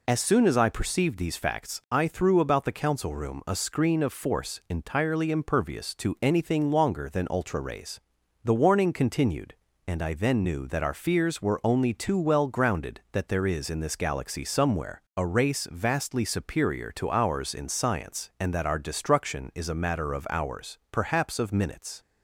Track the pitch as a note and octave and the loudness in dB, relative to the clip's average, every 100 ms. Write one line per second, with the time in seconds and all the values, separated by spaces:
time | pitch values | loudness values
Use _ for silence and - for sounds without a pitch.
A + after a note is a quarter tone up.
0 | - B2 - A3+ A3 B2 A2+ - - - | 2 0 4 6 6 6 4 2 -2 2
1 | F3 G2+ E2+ - D#2 A1+ - - _ C3 | 0 0 -4 -2 -4 -4 -10 -12 _ 0
2 | D#3+ - F#3 F#3 D3 C#3 C3+ - D3+ C#3+ | 0 2 4 4 4 2 0 -2 -2 0
3 | E2 D2 C#2+ C2+ - G2 - - E3 D#3+ | -4 -4 -6 -8 -4 -2 -2 0 2 2
4 | C#3 - C#3+ D#2+ - - _ E2 - C#3 | 0 -2 -2 -2 -4 -12 _ -4 0 0
5 | D#3 D#3+ D#3+ D#3 - C#3 E2+ - - - | 0 0 0 0 2 0 0 -6 -10 -4
6 | G#2 - C3 E3+ - D#3 D3 D3+ D3+ D2+ | -4 2 4 4 2 2 4 4 4 0
7 | C#2+ F#2 F2+ F#2 - D#2 C2 G#1+ - - | -2 -2 0 -2 -2 -4 -4 -8 -12 -16
8 | _ _ _ _ A2+ A2+ E3 G3 F#3 - | _ _ _ _ 0 4 6 6 4 2
9 | B2+ - B2+ C#2+ G1+ - _ _ - E2+ | 0 4 2 0 -8 -20 _ _ -6 -2
10 | D#2+ D#2 A2+ B2 F#2 C#2+ C2 D#2+ D2 C#2+ | -2 0 2 2 0 -2 -4 -2 -2 -2
11 | - F3 E3 D#3+ G2+ G#2 A2+ B2 B2+ A2 | 0 2 0 0 0 2 2 4 2 0
12 | - G3 D#3 D3+ C#3+ B2 B2 F2+ C2 - | 0 0 4 2 2 2 2 2 -4 -12
13 | _ G2+ - F#2+ F#2+ D#2+ C2+ D#2+ D#2 - | _ -4 0 0 2 0 -2 -4 -4 -2
14 | E2+ C#2 - - C2+ - C#3 F#2 G#1 - | -2 -2 -6 -8 -2 2 2 2 -4 -12
15 | _ - F2+ G2+ C#3 C3+ - E2+ A2+ C#3 | _ -4 0 2 0 -2 -8 -4 -2 -2
16 | - B2+ G#2+ F2 - D#3 B2 C2 A1+ - | -2 -2 -2 -4 -4 0 0 0 -8 -6
17 | - G2 G#2+ C#2 C2+ - C#2 - B2+ E2 | -2 0 2 0 -4 -8 -6 -2 0 -2
18 | - - - _ F#2 F2 D2+ D#2 D#2 - | -6 -12 -12 _ -2 0 0 -2 -4 -6
19 | - C#3+ - C#2+ B1+ - E2+ D#2+ F2 E2 | 2 2 2 -8 -10 -8 -4 -2 -2 -2
20 | D2+ C#2+ C#2 E2 C#2+ A1 - - _ - | -4 -4 -4 -4 -4 -8 -14 -18 _ -4
21 | G2+ E3 - - A2 G2+ F#2+ - - - | 0 -2 -2 -4 -2 0 -2 -4 -14 -16
22 | _ _ | _ _